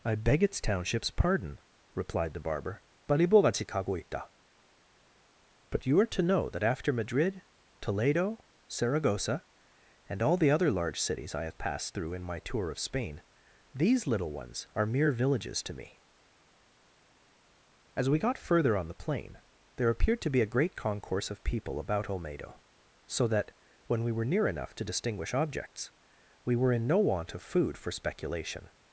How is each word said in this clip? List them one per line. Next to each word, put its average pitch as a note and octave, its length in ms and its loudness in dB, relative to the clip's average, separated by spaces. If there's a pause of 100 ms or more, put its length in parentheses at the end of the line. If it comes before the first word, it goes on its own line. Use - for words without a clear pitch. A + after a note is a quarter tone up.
I A2+ 120 0
beg A#2+ 260 4
its - 180 2
township's - 520 0
pardon, C3 480 0 (340)
replied E2+ 400 -2
the E2+ 60 -8
barber; D#2 420 -4 (240)
but C#3+ 140 2
you F3 100 4 (2750)
are A3+ 80 4
to - 160 -2
know E3+ 260 2
that F#2 140 -4
after B2 280 0
Madrid, C3+ 520 0 (380)
Toledo, D3 640 0 (240)
Saragossa, B2 760 0 (680)
and G2 140 -2
all D3 140 4
the D#3+ 120 4
other D#3+ 220 4
large E2+ 280 0
cities - 360 -4
I D#2 80 -2
have D#2+ 160 -8
passed - 360 -6
through E2+ 200 -4
in F2+ 100 -6
my F2 160 -6
tour F2+ 320 -4
of C#2+ 80 -10
Spain, F2 460 -6 (500)
these A3 320 2
little F#2+ 240 0
ones C2+ 460 -10
are G#2+ 100 2
mere C#3 240 2
villages A#2+ 540 0
to - 80 -8
me. B1 260 -14 (2000)
As C3 120 0
we D3+ 100 2
got A#3 200 -2
further C#3+ 380 4
on F2 100 -2
the E2+ 80 -10
plain, F2 440 -6 (360)
there A#2 160 4
appeared A3+ 300 4
to D3 100 -2
be B2+ 100 4
a G#2+ 60 4
great B2 300 0
concourse G2+ 520 -2
of - 140 -10
people D2+ 380 -2
about G2+ 280 -2
Olmedo: D#2+ 520 -8 (440)
so - 220 0
that, A2 240 0 (380)
when A#2 160 2
we A#2+ 80 0
were A2+ 120 0
near E3+ 220 2
enough D#2 300 -4
to G#2+ 80 -4
distinguish F#2 500 -4
objects, - 560 -4 (540)
we B2 100 2
were B2+ 160 4
in A#2 160 2
no E3 120 4
want G2 360 0
of - 80 -10
food A#2+ 340 0
for - 140 -6
speculation. D#2 800 -6 (240)